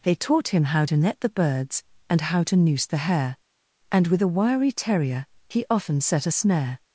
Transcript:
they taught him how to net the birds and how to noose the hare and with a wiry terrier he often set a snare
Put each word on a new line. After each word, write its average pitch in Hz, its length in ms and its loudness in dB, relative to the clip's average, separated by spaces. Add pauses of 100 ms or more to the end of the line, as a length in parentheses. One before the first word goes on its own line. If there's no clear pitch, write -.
they 175 120 2
taught 302 340 0
him 160 160 2
how 151 200 0
to 147 120 0
net 170 240 0
the 233 80 -2
birds 135 540 -2 (260)
and 170 120 2
how 165 240 -2
to 190 120 0
noose 160 300 2
the 151 180 -4
hare 143 320 -2 (540)
and 185 160 4
with 180 140 2
a 202 60 2
wiry 247 440 0
terrier 139 560 -2 (220)
he 233 200 -2
often 160 320 0
set 156 260 -2
a 170 60 -2
snare 151 500 0 (140)